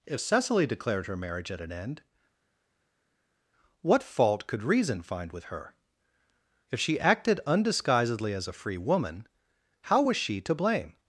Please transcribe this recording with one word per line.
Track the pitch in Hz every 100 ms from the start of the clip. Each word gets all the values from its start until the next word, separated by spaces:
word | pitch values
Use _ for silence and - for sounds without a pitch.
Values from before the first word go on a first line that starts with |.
If | - 147
Cecily | - 226 247 220 139
declared | 107 - 98 90
her | 92
marriage | 90 87 87
at | 87
an | 82
end, | 87 104 151 _ _ _ _ _ _ _ _ _ _ _ _ _ _ _ _ _ _
what | 160 202
fault | - - 110 104 -
could | 110
reason | 113 240 180 92
find | - 90 85
with | 85
her? | - 82 - _ _ _ _ _ _ _ _ _ _
If | -
she | - 156
acted | 165 214 - 208
undisguisedly | - 175 220 - - 123 120 113 110
as | 98 90
a |
free | - 107 92
woman, | 101 180 95 85 - _ _ _ _ _
how | - 226
was | 277 214
she | - 98
to | -
blame? | 160 202 214 82 _